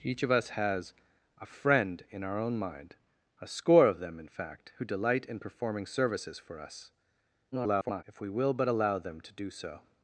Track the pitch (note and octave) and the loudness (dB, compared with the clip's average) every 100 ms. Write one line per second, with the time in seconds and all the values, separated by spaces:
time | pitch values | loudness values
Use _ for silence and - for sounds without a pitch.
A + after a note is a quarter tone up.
0 | B2+ B2 C3 B2 - - G#2 F#2+ F2 _ | -4 -2 4 4 2 -2 0 0 -6 _
1 | _ _ _ _ - - C#3+ C#3 G2 F2 | _ _ _ _ -18 -2 4 4 2 -4
2 | - G2+ F#2+ G2+ A2+ A#2 F#2+ C#2+ D2 - | -10 -8 -4 -2 -2 -2 -4 -6 -16 -20
3 | _ _ _ _ - - - E3+ B2 F#2 | _ _ _ _ -12 -4 8 8 8 4
4 | F2 E2 D#2+ - E2 D2+ - - B2 G2 | -8 -10 -12 -8 -8 -10 -20 -10 -6 -2
5 | A2 B2+ C3 A2+ A2+ _ A#2 G#2 G2 - | 0 0 -2 -10 -10 _ -4 -4 -4 0
6 | B2+ G2 - D2+ - D#2+ D2 - - _ | 0 0 -6 -14 -14 -14 -14 -16 -20 _
7 | _ _ _ _ _ B2+ A#2 G2+ - G2 | _ _ _ _ _ -4 2 2 0 -6
8 | - - G2+ G#2 C3+ B2+ B2+ A#2 G#2+ G2 | -8 -10 -6 0 0 2 2 2 2 0
9 | F2 D#2+ - G2 G2+ - F2 D#2 _ _ | -4 -10 -14 -10 -10 -8 -12 -12 _ _